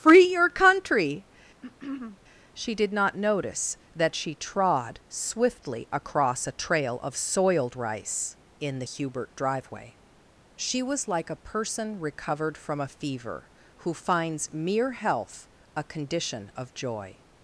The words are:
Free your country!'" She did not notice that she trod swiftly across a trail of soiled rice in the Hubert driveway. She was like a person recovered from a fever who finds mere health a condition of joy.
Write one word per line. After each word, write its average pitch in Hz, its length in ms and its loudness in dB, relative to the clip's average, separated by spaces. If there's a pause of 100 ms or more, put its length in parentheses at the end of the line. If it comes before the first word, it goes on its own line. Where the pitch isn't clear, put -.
Free 359 300 12
your 349 180 4
country!'" 277 760 2 (1200)
She - 220 -6
did 202 180 2
not 202 240 2
notice 196 600 -2 (160)
that 160 220 0
she 160 180 -6
trod 151 760 0
swiftly - 840 -4
across 139 560 0
a - 120 -10
trail 135 420 -2
of 139 140 -8
soiled 170 640 0
rice 110 640 -6 (200)
in 139 200 -6
the 127 100 -6
Hubert 127 480 -6
driveway. 127 640 -6 (580)
She - 280 -4
was 269 240 -4
like 170 240 -2
a - 120 -10
person 214 560 -6
recovered 156 560 -4
from 147 240 -6
a 135 160 -6
fever 120 540 -8 (280)
who 170 180 -4
finds 165 580 -2
mere 208 380 -2
health 185 560 -4 (280)
a 151 80 -4
condition 139 720 -6
of 127 200 -10
joy. 107 480 -8 (200)